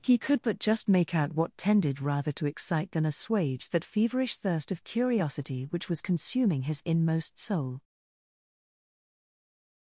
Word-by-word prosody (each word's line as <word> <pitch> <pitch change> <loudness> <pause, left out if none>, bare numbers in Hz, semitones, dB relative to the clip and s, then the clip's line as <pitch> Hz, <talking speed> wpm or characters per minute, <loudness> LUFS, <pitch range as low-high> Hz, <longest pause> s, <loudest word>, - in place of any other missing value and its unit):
He 250 -1 +5
could 285 +2 +1
but 225 -4 -2
just 215 0 +1
make 180 -3 +4
out 155 -1 +1
what 165 +1 -1
tended 180 -9 +2
rather 145 +1 -1
to 145 +1 -3
excite 160 +4 0
than 160 -1 +1
assuage 155 - 0
that 170 -1 -1
feverish 235 +3 0
thirst 170 -6 -2
of 185 - -5
curiosity 150 - -1
which 175 +5 -5
was 170 -3 -1
consuming 180 - +1
his 150 +1 -1
inmost 165 0 +1
soul. 140 - -2
165 Hz, 145 wpm, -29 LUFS, 145-210 Hz, -, He